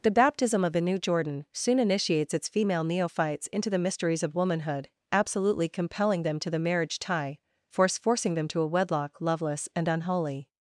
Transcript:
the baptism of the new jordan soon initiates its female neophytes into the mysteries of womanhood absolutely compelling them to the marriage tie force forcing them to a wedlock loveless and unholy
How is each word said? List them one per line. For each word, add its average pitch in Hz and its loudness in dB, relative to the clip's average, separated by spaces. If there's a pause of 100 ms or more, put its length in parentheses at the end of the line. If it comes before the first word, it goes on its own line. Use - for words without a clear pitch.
the 226 4
baptism 233 4
of 165 0
the 170 2
new 180 0
jordan 156 -2
soon - 0
initiates 190 2
its 165 -2
female 196 0
neophytes 165 -2
into 208 -4
the 190 0
mysteries 170 0
of 151 -4
womanhood 160 -2 (220)
absolutely 196 0
compelling 185 -2
them 156 -2
to 175 -6
the 160 -2
marriage 170 0
tie 147 -4 (320)
force 185 2
forcing 226 0
them 160 -2
to 165 -2
a 160 0
wedlock 160 -2
loveless 160 -2
and 165 0
unholy 165 -2 (160)